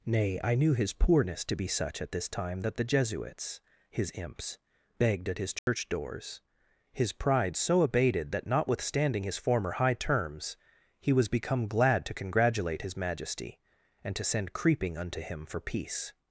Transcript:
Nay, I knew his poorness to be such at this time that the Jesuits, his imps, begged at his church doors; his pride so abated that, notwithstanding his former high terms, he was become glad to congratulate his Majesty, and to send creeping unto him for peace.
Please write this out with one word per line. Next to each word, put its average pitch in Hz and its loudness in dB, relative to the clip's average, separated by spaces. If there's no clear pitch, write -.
Nay, 107 2
I 120 2
knew 151 4
his 113 0
poorness 127 4
to 85 -2
be 90 -4
such - -4
at 78 -6
this 87 -4
time 92 -4
that 110 -2
the 123 -2
Jesuits, 110 -2
his 95 -2
imps, - -10
begged 98 2
at 90 -2
his 95 -4
church - -4
doors; 69 -6
his - -2
pride 117 0
so 180 4
abated 120 2
that, - -4
notwithstanding 131 0
his 101 -4
former 107 2
high 127 2
terms, 80 -2
he 143 2
was 127 6
become 120 0
glad 110 4
to - -6
congratulate 98 0
his 92 -6
Majesty, 82 -6
and 104 -6
to 110 -4
send 101 -2
creeping 92 2
unto 87 -6
him 80 -8
for 87 -6
peace. - -6